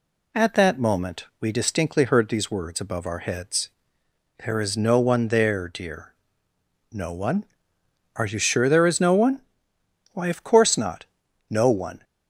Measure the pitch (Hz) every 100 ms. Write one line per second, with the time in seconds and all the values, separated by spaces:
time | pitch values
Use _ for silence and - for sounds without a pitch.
0 | _ _ _ 233 226 - 190 131 117 95
1 | 90 87 - _ 113 113 - - 156 -
2 | 131 127 110 113 - 101 82 87 95 90
3 | 87 85 - 90 90 - - _ _ _
4 | _ _ _ _ - 110 101 104 110 120
5 | 123 120 113 113 110 101 85 - 87 78
6 | - _ _ _ _ _ _ _ _ 107
7 | 85 87 101 190 - _ _ _ _ _
8 | _ - 107 104 - 127 127 160 170 160
9 | 180 185 247 269 _ _ _ _ _ _
10 | _ - 175 170 - 226 226 - 101 -
11 | - _ _ _ _ 107 127 101 90 98
12 | _ _